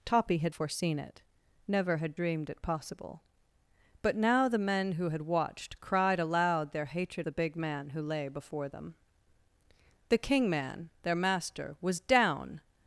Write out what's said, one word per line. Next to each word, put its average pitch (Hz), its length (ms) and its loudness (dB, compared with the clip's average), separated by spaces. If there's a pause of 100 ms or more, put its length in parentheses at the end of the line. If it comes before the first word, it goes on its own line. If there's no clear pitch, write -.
Toppy 220 340 2
had 156 160 -2
foreseen 156 460 -2
it, - 240 -12 (440)
never 190 300 2
had 156 200 -4
dreamed 165 340 0
it 156 120 -10
possible. - 640 -6 (760)
But 208 140 2
now 240 340 4
the 233 100 2
men 196 340 0
who 170 160 0
had 156 140 -4
watched - 580 -2
cried 190 380 2
aloud 165 540 2
their 151 140 -2
hatred 170 400 -4
the 160 80 -4
big 160 240 -2
man 151 340 -4
who 151 120 -6
lay 151 280 -2
before 143 400 -6
them. 160 260 -12 (1120)
The 233 80 4
king 262 320 2
man, 151 400 -4 (140)
their 175 120 0
master, 175 680 -2
was 180 180 0
down! 180 600 2 (260)